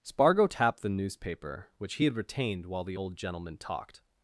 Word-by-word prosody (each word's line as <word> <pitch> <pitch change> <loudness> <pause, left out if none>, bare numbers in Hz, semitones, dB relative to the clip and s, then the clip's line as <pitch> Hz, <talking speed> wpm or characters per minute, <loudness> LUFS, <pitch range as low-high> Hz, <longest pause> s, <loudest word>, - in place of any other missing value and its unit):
Spargo 170 - +7
tapped 120 -10 +2
the - - -2
newspaper, 95 -3 -5
which 100 -2 -7
he 150 - +4
had 145 -6 +4
retained 110 -6 -3
while 90 -1 -5
the 95 0 -6
old 95 -1 -6
gentleman 85 -3 -7
talked. - - -8
95 Hz, 185 wpm, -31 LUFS, 90-115 Hz, -, Spargo